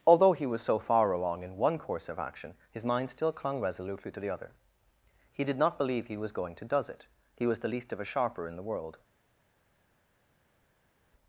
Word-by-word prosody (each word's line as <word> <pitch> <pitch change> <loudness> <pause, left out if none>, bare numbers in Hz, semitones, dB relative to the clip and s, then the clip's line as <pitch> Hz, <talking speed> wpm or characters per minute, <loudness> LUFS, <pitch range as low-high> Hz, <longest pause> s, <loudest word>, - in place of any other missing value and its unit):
Although 180 +3 +11
he 150 -4 -2
was 115 -2 -1
so 110 - +3
far 115 -1 +5
along 90 0 -1
in 95 +1 -11
one 145 +9 +3
course - - -6
of - - -7
action, - - -7 0.2
his 115 - -8
mind 125 +2 +1
still 160 +5 +1
clung 140 -3 -3
resolutely 95 -1 -4
to - - -10
the - - -3
other. - - -8 0.8
He 140 - -2
did 140 -1 -1
not 170 - +4
believe 125 -4 0
he 105 -2 -6
was 105 0 -4
going 85 -4 -5
to 100 - -13
does 140 +1 +1
it. - - -13 0.3
He 120 - -1
was 115 -2 +2
the - - -2
least 125 +2 -4
of - - -6
a 105 - -5
sharper 85 - -1
in 85 - -10
the 90 - -10
world. 80 -7 -5
115 Hz, 205 wpm, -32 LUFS, 95-135 Hz, 0.8 s, Although